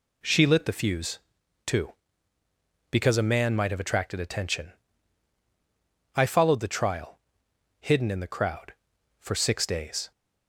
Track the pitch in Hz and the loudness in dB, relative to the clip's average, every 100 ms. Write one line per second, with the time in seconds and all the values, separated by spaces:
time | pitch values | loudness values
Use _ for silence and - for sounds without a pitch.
0 | _ _ - - 147 160 - - 110 87 | _ _ 0 4 6 4 2 -2 -2 -2
1 | 85 - _ _ _ _ - 110 80 - | -6 -10 _ _ _ _ -2 -2 -2 -12
2 | _ _ _ _ _ _ _ _ _ 117 | _ _ _ _ _ _ _ _ _ 2
3 | 135 113 110 120 120 110 101 98 95 104 | 2 2 2 2 2 0 0 -2 -2 -2
4 | 92 92 87 - 92 - 80 _ _ _ | -2 -8 -6 -6 -4 -6 -8 _ _ _
5 | _ _ _ _ _ _ _ _ _ _ | _ _ _ _ _ _ _ _ _ _
6 | _ - 131 - 165 135 107 - 107 85 | _ 0 2 4 4 2 0 -2 -2 -2
7 | 73 - _ _ _ _ _ _ - 147 | -10 -20 _ _ _ _ _ _ 0 2
8 | 117 95 87 - 98 78 - - _ _ | 2 -4 -6 -4 -4 -4 -16 -20 _ _
9 | _ _ - 101 - 113 - 85 76 - | _ _ -6 -2 0 0 -2 -4 -4 -10
10 | - _ _ _ | -10 _ _ _